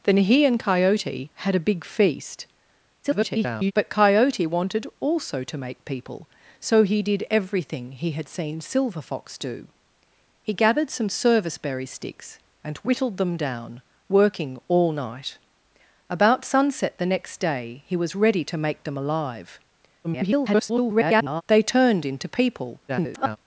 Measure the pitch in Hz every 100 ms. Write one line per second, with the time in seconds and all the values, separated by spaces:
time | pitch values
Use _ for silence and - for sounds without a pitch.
0 | - 196 190 269 285 233 - 180 185 208
1 | - 127 139 - 196 185 160 180 - -
2 | 196 131 - - - _ _ _ _ _
3 | - 190 226 - 180 110 196 214 - -
4 | 208 202 269 - 160 170 185 220 208 _
5 | 269 330 - 135 131 143 127 127 - 131
6 | - 117 - _ - _ - 220 196 208
7 | 202 196 - 214 185 190 147 135 123 131
8 | 165 147 151 - 151 160 - 262 262 180
9 | - 135 - - 131 113 - _ _ _
10 | _ _ _ _ - 190 226 233 311 -
11 | 208 - 247 226 175 - 147 131 131 -
12 | - - - - _ _ 151 147 220 247
13 | 254 185 180 170 143 120 117 120 _ _
14 | _ 196 208 - 143 131 - 175 175 151
15 | 120 123 - - _ _ _ _ _ _
16 | _ 175 208 254 - 269 277 262 185 -
17 | 180 190 - - 175 135 117 123 _ 180
18 | 170 196 220 196 143 160 156 - - 135
19 | 143 160 143 113 87 - _ _ _ _
20 | 165 165 185 277 247 208 - 240 240 214
21 | 160 220 139 156 - 214 214 254 254 196
22 | 143 135 - - 254 - 123 117 - 127
23 | 123 - - 107